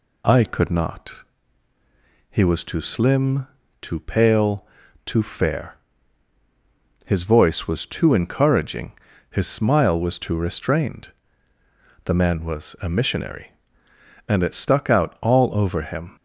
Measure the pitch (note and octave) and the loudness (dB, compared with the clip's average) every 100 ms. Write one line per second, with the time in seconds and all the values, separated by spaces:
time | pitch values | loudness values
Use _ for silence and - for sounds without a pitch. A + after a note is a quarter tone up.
0 | _ _ A#2 B2 A2+ - E2 F2 E2 - | _ _ 2 4 4 0 0 0 -2 -6
1 | - - - _ _ _ _ _ _ _ | -18 -20 -20 _ _ _ _ _ _ _
2 | _ _ _ - F2+ E2+ - E2 - - | _ _ _ 2 2 2 -2 -6 -6 0
3 | B2 C3+ C3+ C3+ C3 _ _ _ - D#2+ | 2 2 0 -2 -6 _ _ _ -8 -8
4 | - A2 A2+ A2 G#2 G2+ _ _ _ _ | -4 2 4 4 2 -2 _ _ _ _
5 | - A2+ G#2+ - E2 - - - _ _ | -2 -2 -2 -2 -2 -2 -12 -20 _ _
6 | _ _ _ _ _ _ _ _ _ _ | _ _ _ _ _ _ _ _ _ _
7 | - F#2+ F#2 A2+ F2 - - D#2+ - - | -4 -2 4 4 6 2 -4 -6 -6 0
8 | E3 A2 E2+ - D3 A2 D2+ A#1 - _ | 2 2 -2 0 2 2 -2 -10 -12 _
9 | _ - _ - F#2 - A2 D3+ A#2 E2+ | _ -20 _ -4 -2 -2 0 2 2 2
10 | F2 - - E2 E2+ - - D3+ C#3 - | -2 -4 -4 -2 -2 -4 -2 -2 -2 -8
11 | - _ _ _ _ _ _ _ _ _ | -20 _ _ _ _ _ _ _ _ _
12 | - F2 F2 E2 E2 D#2 - - F2 F2+ | -2 2 2 0 -4 -8 -8 -8 -4 -2
13 | C3 E2+ G#1+ - - _ _ _ _ _ | -2 -4 -6 -12 -18 _ _ _ _ _
14 | - - - G2+ F2 - - C#3 - G#2+ | -20 -20 -2 0 0 -2 0 0 2 0
15 | E2 - A2+ C3 B2+ G#2 G2 F2+ D#2 E2 | 0 -4 2 2 2 0 0 -2 -6 -10
16 | F2 - | -12 -16